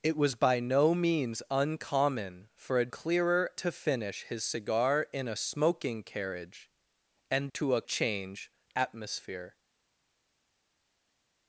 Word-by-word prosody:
It 155 0 +1
was 145 -2 +3
by 125 +1 +4
no 140 +7 +4
means 160 -10 +1
uncommon 135 -9 0
for 130 -1 -1
a 120 - +2
clearer 175 +6 +1
to 175 -2 -2
finish 120 - -2
his 115 -2 -5
cigar 120 +7 +1
in 135 -2 -4
a 110 - -3
smoking 145 - 0
carriage 90 -3 -8 0.6
and 135 +1 0
to 135 -4 +1
a 115 - +1
change 100 -2 -2 0.2
atmosphere. 100 -4 -4
130 Hz, 115 wpm, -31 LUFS, 110-150 Hz, 0.6 s, by